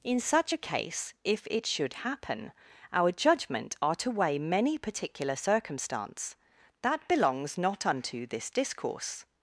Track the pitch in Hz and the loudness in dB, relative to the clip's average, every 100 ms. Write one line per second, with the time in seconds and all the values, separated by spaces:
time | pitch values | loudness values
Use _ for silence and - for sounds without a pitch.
0 | 247 247 - 311 330 320 - 135 - - | 2 0 4 2 2 -4 -2 -2 -2 -6
1 | - - - 208 - - - - 135 - | -8 -6 -2 -2 0 -2 -2 0 -2 -2
2 | 247 277 - 107 - - - - - 180 | -6 -6 -4 -6 -6 -14 -20 -20 -2 4
3 | 175 180 302 330 - 113 120 - 147 165 | 4 6 4 4 2 -4 -4 0 0 2
4 | 254 214 170 143 156 185 262 311 - - | -2 2 2 2 0 2 2 0 -6 -6
5 | - - 139 135 - 220 - 139 - 117 | -8 -4 -4 -2 2 2 0 -8 -4 -6
6 | 101 - - - _ _ _ _ 240 302 | -6 -8 -10 -12 _ _ _ _ -2 -2
7 | - 349 156 131 147 - 180 202 190 135 | 0 4 4 2 -4 0 0 0 0 0
8 | - 120 120 113 - - 269 - 123 - | -2 -8 -6 -6 -2 -2 -2 -2 -4 -4
9 | - - - _ | -8 -10 -16 _